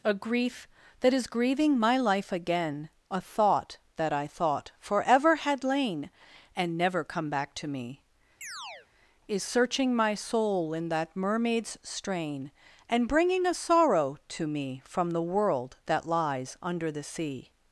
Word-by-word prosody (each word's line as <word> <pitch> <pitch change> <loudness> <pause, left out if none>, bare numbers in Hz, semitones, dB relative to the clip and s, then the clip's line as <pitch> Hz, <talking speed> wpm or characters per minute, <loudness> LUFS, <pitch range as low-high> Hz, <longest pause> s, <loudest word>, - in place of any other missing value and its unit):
A 210 -1 +3
grief 245 +4 -2 0.3
that 255 0 +6
is 255 -4 +1
grieving 275 +5 +2
my 235 +3 +4
life 200 -5 +1
again, 170 -4 -2 0.2
A 190 -1 -2
thought 200 +2 +2 0.2
that 160 -2 0
I 145 -1 -1
thought, 150 -1 -2
forever 255 +10 +5
had 285 -3 -1
lain, 260 - -1 0.5
And 175 -3 -1
never 175 -2 +1
come 165 -3 -5
back 140 0 -3
to 160 - -7
me, 130 -1 -8 1.3
Is 200 -3 -2
searching 250 +1 +2
my 220 -2 +3
soul 195 -7 -1
in 165 +1 -4
that 160 0 -3
mermaid's 225 +3 0
strain 150 -7 -5 0.4
And 235 0 +2
bringing 360 +5 +3
a 355 - +3
sorrow 295 - +4
to 165 - -4
me 135 -3 -5
From 175 +2 -2
the 170 0 0
world 170 -8 0
that 160 0 0
lies 145 -6 -1
under 175 -2 -3
the 150 -1 -8
sea. 145 -4 -7
185 Hz, 150 wpm, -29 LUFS, 155-235 Hz, 1.3 s, that